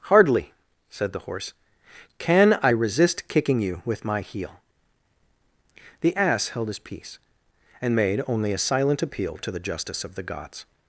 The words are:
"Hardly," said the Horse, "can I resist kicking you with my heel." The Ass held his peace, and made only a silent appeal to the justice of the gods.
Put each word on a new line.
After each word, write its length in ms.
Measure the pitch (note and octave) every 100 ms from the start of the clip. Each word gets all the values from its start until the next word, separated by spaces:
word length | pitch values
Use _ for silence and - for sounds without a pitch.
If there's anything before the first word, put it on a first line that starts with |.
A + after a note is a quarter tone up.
"Hardly," 480 | - G#3 E3 A2+ - _ _ _ _
said 240 | - G2
the 60 | F#2
Horse, 340 | - F#2+ - _ _ _ _ - - _
"can 420 | - F3+ G3+ G#3+
I 100 | C3
resist 580 | A#2 A2+ G#2+ F3 - -
kicking 340 | D#3 D3+ B2+
you 200 | G2 F2+
with 220 | A#2+ G#2+ A2
my 160 | G#2
heel." 400 | F#2 G2+ F2 - _ _ _ _ _ _ _ _ _ _ _ - - _
The 140 | E3 G3
Ass 340 | F#3+ A2 -
held 180 | A#2+ A2
his 120 | G2+
peace, 400 | - F2+ - - _ _ _ _ _ -
and 140 | B2+
made 280 | A#2 G2+ G#2 C#3
only 260 | A2+ G#2+
a 60 | F#2+
silent 440 | - C3 C#3 D3
appeal 340 | D3 - F2+ D#2+
to 120 | -
the 80 | F2+
justice 460 | F2+ E2 - -
of 100 | F2+
the 80 | F#2
gods. 420 | F2+ D#2 D2+ - - _